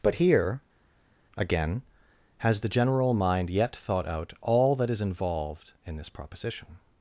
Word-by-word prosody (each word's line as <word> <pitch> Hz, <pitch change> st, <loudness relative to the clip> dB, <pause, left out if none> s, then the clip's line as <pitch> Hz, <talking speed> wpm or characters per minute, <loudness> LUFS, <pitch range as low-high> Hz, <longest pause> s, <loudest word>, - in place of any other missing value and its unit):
But -, -, +3 dB
here, 170 Hz, -6 st, +3 dB, 0.7 s
again, 90 Hz, +8 st, -1 dB, 0.6 s
has 115 Hz, -2 st, +3 dB
the 115 Hz, -, -2 dB
general 130 Hz, +3 st, +3 dB
mind 90 Hz, -4 st, +1 dB
yet 110 Hz, +6 st, +1 dB
thought 95 Hz, -3 st, -3 dB
out 80 Hz, -1 st, -6 dB
all 125 Hz, +4 st, +4 dB
that 120 Hz, -1 st, 0 dB
is 110 Hz, -3 st, -1 dB
involved 85 Hz, -6 st, -4 dB
in 80 Hz, -3 st, -10 dB
this 75 Hz, -, -6 dB
proposition? -, -, -8 dB
100 Hz, 145 wpm, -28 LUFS, 90-120 Hz, 0.7 s, all